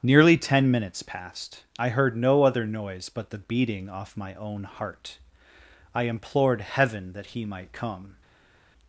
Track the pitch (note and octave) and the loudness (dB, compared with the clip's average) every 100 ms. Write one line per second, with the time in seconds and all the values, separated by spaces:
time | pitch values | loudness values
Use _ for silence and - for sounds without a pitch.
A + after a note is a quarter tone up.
0 | B2 C#3+ E3 E3+ - C3+ C3+ B2 G2 - | 8 8 8 6 4 4 4 2 -2 -10
1 | - F#2 F#2 - - - _ - B2 A#2 | -14 -14 -14 -16 -18 -20 _ -6 -4 0
2 | C3+ A2+ B2+ C#3+ C3+ B2 A2 G#2+ G2+ F#2 | 0 2 2 6 4 2 -4 -6 -8 -10
3 | - - G2+ G#2+ - A#2 A#2+ G2+ F#2+ F#2+ | -10 -12 -10 -14 -4 0 0 -2 -8 -12
4 | G2+ - F#2+ F#2+ G#2+ G#2 F#2+ - G#2 - | -12 -12 -14 -12 -10 -10 -12 -10 -10 -10
5 | - - - _ _ - - _ _ A#2+ | -20 -20 -20 _ _ -20 -20 _ _ -4
6 | A#2+ A2+ - C#3+ C3+ A#2+ G2+ - C3+ G#2+ | -4 -6 -2 2 2 0 -4 0 0 -2
7 | F#2 G2 G2 A#2+ G#2+ F#2+ F#2 - A#2+ F#2 | -10 -14 -10 -8 -8 -10 -14 -10 -8 -10
8 | F#2+ F#2+ _ _ _ _ _ _ | -14 -20 _ _ _ _ _ _